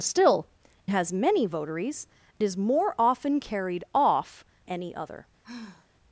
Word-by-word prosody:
Still 375 - +4 0.4
has 180 -2 0
many 340 - +3
votaries, 165 - -6 0.4
is 195 -3 0
more 290 - +1
often 255 +5 +2
carried 185 -6 -5
off 280 - +2 0.2
any 180 -1 -8
other. 155 - -11
200 Hz, 110 wpm, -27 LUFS, 180-285 Hz, 0.4 s, Still